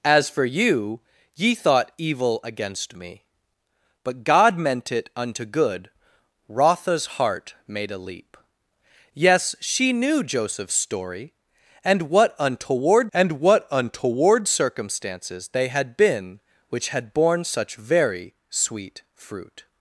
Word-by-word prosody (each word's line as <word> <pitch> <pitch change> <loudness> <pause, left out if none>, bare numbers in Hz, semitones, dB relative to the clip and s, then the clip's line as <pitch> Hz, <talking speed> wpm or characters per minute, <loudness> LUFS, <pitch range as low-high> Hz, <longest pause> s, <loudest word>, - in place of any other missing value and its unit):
"As 150 0 +5
for 145 -2 -1
you, 120 - 0 0.3
ye 225 +10 +2
thought 225 - +2
evil 130 -8 -2
against 105 -4 -7
me; 90 -1 -17 0.8
but 125 -2 -8
God 215 - +6
meant 135 -7 -3
it 115 - -4
unto 120 -1 -7
good," 105 - -2 0.6
Rotha's 165 - +2
heart - - -2
made 105 0 -7
a 100 - -9
leap. 90 -1 -16 0.8
Yes, 180 +3 +4
she 260 -1 +1
knew 265 +4 +1
Joseph's 105 - -4
story, 90 -1 -3 0.5
and 185 -5 +1
what 210 +6 +4
untoward 140 - +1
and 175 -5 +1
what 200 +6 +5
untoward 135 - +1
circumstances 90 - -3
they 130 +6 -1
had 130 -2 -4
been 100 - +1 0.3
which 120 - -3
had 115 -4 -6
borne 170 +2 +2
such 170 - -4
very 110 - -1 0.2
sweet 100 -4 -3
fruit. - - -16
135 Hz, 125 wpm, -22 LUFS, 110-175 Hz, 0.8 s, God